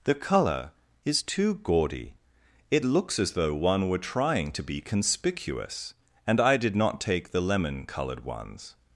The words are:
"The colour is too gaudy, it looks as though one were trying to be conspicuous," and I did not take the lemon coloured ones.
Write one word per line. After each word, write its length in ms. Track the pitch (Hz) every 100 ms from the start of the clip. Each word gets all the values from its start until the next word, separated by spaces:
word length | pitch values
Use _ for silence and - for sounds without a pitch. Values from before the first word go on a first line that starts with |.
"The 100 | -
colour 560 | 143 - 196 123 67 67 _ _ _
is 160 | - 147
too 380 | - - 208 202
gaudy, 520 | - 82 76 64 58 - _ _ _ _ _
it 120 | 151
looks 360 | 127 156 190 -
as 140 | 95
though 200 | 90 78
one 340 | 76 90 98 95
were 120 | 90
trying 520 | - 127 143 131 73
to 100 | -
be 180 | 69 71
conspicuous," 1120 | - 101 101 - 180 180 - 64 50 - - - _ _
and 160 | - 113
I 160 | 120 135
did 180 | 113
not 240 | 101 110 -
take 300 | - 90 -
the 120 | 90
lemon 440 | 90 101 80 69
coloured 400 | 64 - 65 62
ones. 480 | 62 57 52 52 - _ _